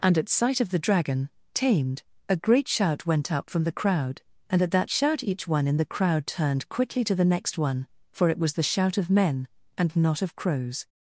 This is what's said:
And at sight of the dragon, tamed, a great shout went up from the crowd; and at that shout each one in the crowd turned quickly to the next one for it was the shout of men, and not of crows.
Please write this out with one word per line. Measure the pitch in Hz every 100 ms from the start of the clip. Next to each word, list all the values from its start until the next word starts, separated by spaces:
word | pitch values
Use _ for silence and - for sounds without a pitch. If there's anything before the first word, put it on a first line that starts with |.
And | 190 165
at | -
sight | - 240 269
of | 196
the | 175
dragon, | 185 190 151 131 135 _ _
tamed, | - 262 185 131 131 _ - -
a |
great | 180 - 254 269
shout | - 185 147
went | 165 156 143
up | 151 -
from | 170
the | 160
crowd; | - 202 170 131 135 _ - _
and | 180
at | 175
that | 185 185
shout | - 294 311
each | 233 185 -
one | 151 143
in | 147
the | 156
crowd | - 185 160 147
turned | - 147 135 -
quickly | - 254 254
to | 226 185
the | 180
next | 180 - -
one | 147 131 131 - _
for | - 170
it | 165
was | 160
the | -
shout | 147 - 190 190
of | 170
men, | 196 185 135 131 - - -
and | 170 170
not | 165 151
of | 185
crows. | - 185 139 123 127 - _